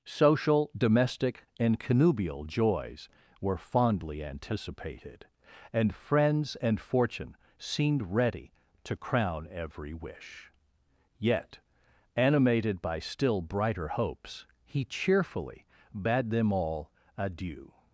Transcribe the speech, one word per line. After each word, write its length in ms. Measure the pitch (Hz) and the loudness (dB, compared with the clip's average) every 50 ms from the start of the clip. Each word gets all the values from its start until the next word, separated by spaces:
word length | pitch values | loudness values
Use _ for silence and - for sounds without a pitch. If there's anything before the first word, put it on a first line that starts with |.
| _ | _
Social, 680 | - - - 151 147 156 147 - 156 151 147 151 - - | -14 2 4 6 6 6 4 4 2 2 2 2 -2 -2
domestic, 680 | - 127 113 110 120 131 127 - - 131 127 - - _ _ _ - | 0 4 6 6 6 4 2 0 -2 -2 -2 -2 -6 _ _ _ 0
and 200 | 117 117 110 - | 2 2 2 0
connubial 680 | - - 123 123 151 175 151 104 95 80 71 69 76 | 2 2 4 6 6 6 4 2 -2 -4 -4 -6 -8
joys 600 | 78 80 113 113 110 95 76 64 58 58 - - - _ _ _ _ _ _ | -4 0 2 2 4 2 0 -4 -8 -12 -14 -18 -20 _ _ _ _ _ _
were 180 | 95 98 95 | -2 -2 -2
fondly 680 | 85 - - - 123 120 117 107 87 82 78 76 76 76 | -4 -6 0 2 4 4 4 2 0 -2 -6 -8 -8 -8
anticipated, 1040 | 73 71 71 - - 113 101 - - - - - 80 69 - - - - - - _ _ _ _ - - - - - | -8 -10 -12 -6 -6 -6 -6 -6 -10 -12 -10 -10 -12 -12 -12 -14 -18 -18 -18 -20 _ _ _ _ -20 -20 -20 -18 -4
and 220 | - 117 113 104 - | 0 0 2 2 0
friends 640 | - - - 147 147 147 151 151 151 151 - - | -4 -4 0 2 4 4 4 2 0 -2 -4 -6
and 260 | - - 117 110 95 | -2 0 0 0 0
fortune 560 | - - - 127 123 113 - - 78 - - _ _ _ _ _ | -2 -2 0 0 0 0 -2 -10 -12 -12 -14 _ _ _ _ _
seemed 440 | - - - - 147 147 147 139 | -10 -8 -2 0 0 0 0 0
ready 520 | 107 85 95 113 123 117 - 73 64 - _ _ _ _ _ _ _ | -2 -2 0 0 0 0 -2 -4 -14 -18 _ _ _ _ _ _ _
to 100 | - - | -8 -8
crown 500 | - - - - 123 107 92 82 78 80 80 | -8 -4 -2 0 0 0 0 -2 -6 -8 -8
every 420 | 95 87 82 78 - - 76 73 82 | -8 -8 -8 -8 -8 -10 -10 -10 -8
wish; 580 | 80 82 - - - - - - - - - _ _ _ _ _ _ _ _ _ _ _ _ _ | -10 -10 -12 -12 -14 -18 -20 -20 -20 -20 -20 _ _ _ _ _ _ _ _ _ _ _ _ _
yet, 420 | _ 101 113 117 90 - _ - - _ _ _ _ _ _ _ _ _ _ _ | _ 0 0 0 0 -4 _ -20 -20 _ _ _ _ _ _ _ _ _ _ _
animated 640 | 120 127 135 151 147 131 123 120 113 107 110 101 90 | 2 4 4 6 6 6 6 4 2 2 0 -4 -2
by 180 | - 85 82 | -4 -4 -4
still 440 | 80 - - - - 143 131 110 95 | -4 -6 -10 -4 -2 0 0 0 0
brighter 480 | 82 80 92 101 104 113 110 - 80 76 | -4 -4 -2 -2 0 0 -2 -4 -6 -4
hopes, 560 | - - 113 82 - _ - - - - - _ _ _ _ | -2 -2 -2 -4 -4 _ -16 -16 -16 -18 -18 _ _ _ _
he 220 | _ - 143 127 | _ -4 -4 -4
cheerfully 800 | _ - - - - 190 196 175 - - 101 80 62 - - _ _ _ _ _ _ - | _ -8 -4 0 2 2 2 2 -2 -6 -8 -8 -8 -12 -18 _ _ _ _ _ _ -12
bade 360 | 104 92 110 117 131 123 110 | -4 0 0 0 0 0 0
them 240 | 110 113 113 107 101 | 0 2 2 4 2
all 360 | 95 85 80 80 76 76 _ _ _ _ _ _ | 2 0 -2 -4 -6 -8 _ _ _ _ _ _
adieu. 560 | - 98 98 87 80 95 87 73 - 67 - _ _ _ _ | -6 -4 -4 -4 -6 -8 -8 -8 -10 -14 -20 _ _ _ _